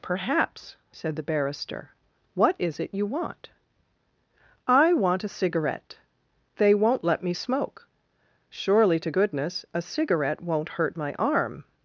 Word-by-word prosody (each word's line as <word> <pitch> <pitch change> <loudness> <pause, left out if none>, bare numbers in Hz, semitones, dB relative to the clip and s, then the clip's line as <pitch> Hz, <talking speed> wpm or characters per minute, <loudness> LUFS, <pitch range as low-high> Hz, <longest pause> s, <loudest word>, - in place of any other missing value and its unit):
"Perhaps," 190 +9 -2
said 160 -2 -6
the 155 - -4
barrister. 145 -2 -4 0.4
"What 360 - +4
is 170 -3 -3
it 165 - -4
you 200 +1 -1
want?" 295 +12 -6 1.2
"I 285 +7 +7
want 185 - +2
a - - -2
cigarette. 170 -6 -3 0.6
They 205 -1 +6
won't 220 +3 +3
let 170 +1 +1
me 175 -1 -1
smoke. 275 - -4 0.6
Surely 195 -4 +3
to 165 - -4
goodness, 180 -2 0
a 170 - -1
cigarette 170 - -1
won't 160 -2 -2
hurt 165 0 -2
my 145 -2 -4
arm." - - -1
180 Hz, 135 wpm, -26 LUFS, 160-215 Hz, 1.2 s, I